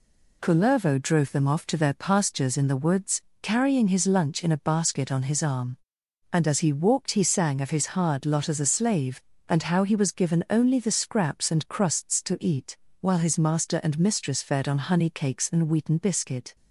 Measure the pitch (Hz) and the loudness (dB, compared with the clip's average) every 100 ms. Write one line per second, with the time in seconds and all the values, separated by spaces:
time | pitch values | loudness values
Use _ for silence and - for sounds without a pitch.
0 | _ _ _ _ - 165 240 277 165 135 | _ _ _ _ 0 2 4 2 2 0
1 | - 160 139 147 139 156 - 160 151 135 | 2 0 2 0 0 -2 -4 0 0 -2
2 | - 196 196 - 131 135 139 135 156 190 | 0 0 0 -2 -2 0 0 0 0 0
3 | 190 - _ _ - 233 277 269 208 190 | -2 -8 _ _ -4 0 2 2 2 2
4 | 185 190 147 - 170 156 - 160 165 - | 2 2 0 -2 -2 -2 0 0 -2 -4
5 | 135 135 135 147 156 131 123 127 _ _ | -4 -2 -2 -2 -2 -2 -6 -10 _ _
6 | _ _ _ 175 156 147 160 143 185 262 | _ _ _ 0 2 2 0 2 2 2
7 | - 214 180 - 160 135 139 156 - 185 | 0 0 0 2 0 -2 -2 -2 -2 0
8 | 175 135 151 147 143 147 143 - 233 190 | 0 0 0 -2 -2 -2 0 0 0 0
9 | 127 131 _ - - 170 151 180 196 214 | -2 -8 _ -20 -2 -2 2 0 2 2
10 | 196 - 175 170 - 214 247 262 220 - | 0 0 0 0 2 2 2 2 0 -2
11 | - 226 156 - - 160 - - 185 - | -2 -2 -2 -2 -2 -2 -2 -2 0 0
12 | - - - 180 190 135 - - - - | -2 -4 -2 -2 0 -2 -4 -20 -20 -4
13 | 185 180 165 - 156 165 - 214 165 151 | 0 2 2 2 2 0 -2 -2 0 2
14 | 190 - - 135 - 139 139 139 135 175 | 0 0 -4 -6 -2 -2 0 -2 0 0
15 | 165 - 139 127 - 165 156 160 - 156 | 0 -2 -4 -2 -2 0 2 0 0 0
16 | 202 165 - 127 - _ _ | 0 -2 -4 -8 -10 _ _